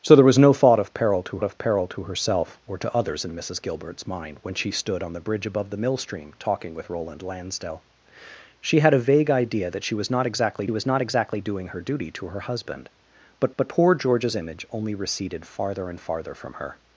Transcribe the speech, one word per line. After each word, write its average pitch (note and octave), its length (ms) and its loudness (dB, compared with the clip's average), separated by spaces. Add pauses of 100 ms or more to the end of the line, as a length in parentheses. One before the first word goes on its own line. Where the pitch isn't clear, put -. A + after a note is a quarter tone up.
So D#3 120 12
there C#3 100 10
was B2+ 140 8
no C#3+ 120 10
thought B2 280 6
of - 160 -6
peril G2+ 280 2
to F#2+ 200 -8
of - 160 -6
peril G2+ 280 0
to - 160 -10
herself F2+ 600 -2
or F#2+ 140 -10
to - 160 -4
others F#2 280 -2
in E2 120 -8
Missus F2 240 -10
Gilbert's E2 480 -10
mind D#2 340 -10
when F#2+ 140 -8
she G2+ 160 -4
stood F#2+ 320 -4
on E2+ 100 -8
the E2+ 80 -8
bridge G#2+ 240 -4
above G2+ 240 -4
the G2+ 80 -6
mill B2+ 180 0
stream D2+ 440 -10
talking F#2 340 -4
with D#2+ 160 -12
Roland E2 320 -8
Lansdell. F2+ 640 -10 (760)
She D#3+ 200 2
had D3+ 120 6
a C3+ 80 6
vague C#3+ 300 4
idea A#2 400 0
that F2 140 -8
she - 100 -4
was G#2 160 -4
not B2+ 160 0
exactly G#2+ 440 -2
was G#2+ 160 -4
not C3+ 160 0
exactly A2+ 380 -2
doing F#2+ 300 -6
her F2+ 140 -8
duty B2+ 280 -6
to F2+ 200 -10
her G2 100 -8
husband; D2 500 -8 (500)
but - 160 0
but C3 140 -2
poor F3 240 4
George's B2 420 0
image E2 360 -8
only G#2+ 240 -4
receded F#2 500 -6
farther G2 460 -6
and F2 100 -12
farther D#2+ 320 -6
from - 220 -14
her. C#2+ 240 -12 (180)